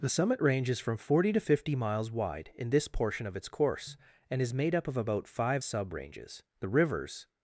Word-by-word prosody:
The 135 - 0
Summit 185 - +2
Range 130 -3 +3
is 125 - +1
from 115 - -2
forty 165 - +3
to 220 - +3
fifty 150 -2 +2
miles 110 -2 -1
wide 100 -9 -4
in 125 -2 -6
this 145 +3 +4
portion 115 0 -3
of 100 - -9
its 95 - -7
course, 145 -1 -1 0.3
and 130 0 0
is 125 -1 0
made 150 +6 +1
up 170 -2 +1
of 145 - -4
about 110 -4 -1
five 130 +3 -1
sub 100 -8 -4
ranges. 70 -1 -11 0.2
The - - -6
rivers 150 - +1
130 Hz, 220 wpm, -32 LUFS, 110-145 Hz, 0.3 s, this